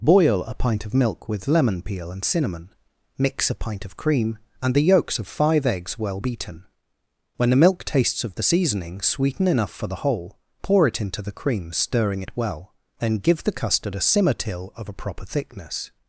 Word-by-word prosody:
Boil 155 - +6
a 115 - -8
pint 115 -5 -1
of 105 +2 -7
milk 115 -6 +1
with 105 -3 -4
lemon 125 - +2
peel 90 -4 -7
and 95 +3 -5
cinnamon; 95 - -1 0.5
mix 135 0 +1
a - - -3
pint 105 -4 -7
of 95 - -14
cream, 115 -8 0 0.2
and 130 0 0
the 145 +5 +4
yolks 185 -8 +4
of 105 - -7
five 150 -1 +2
eggs 95 -1 -2
well 100 -3 -3
beaten; 100 -6 -6 0.7
when 120 0 +2
the 130 +5 +6
milk 185 +1 +5
tastes 135 -5 +1
of 110 -6 -7
the 110 - +2
seasoning, 100 - +1
sweeten 135 - +2
enough 110 - +1
for 80 - -6
the 95 +8 -5
whole; 100 -8 -3 0.2
pour 195 -5 +5
it 115 - -2
into 100 0 -4
the 100 0 -8
cream, 100 - -3
stirring 100 +1 0
it 95 - -9
well; 105 -5 -5 0.2
then 110 -2 0
give 160 - +1
the 210 - -1
custard 105 -3 0
a 100 - -5
simmer 205 -4 +5
till 95 -3 -6
of 110 -2 -9
a 100 - -13
proper 100 -1 -9
thickness. 100 - -6
110 Hz, 200 wpm, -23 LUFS, 95-140 Hz, 0.7 s, Boil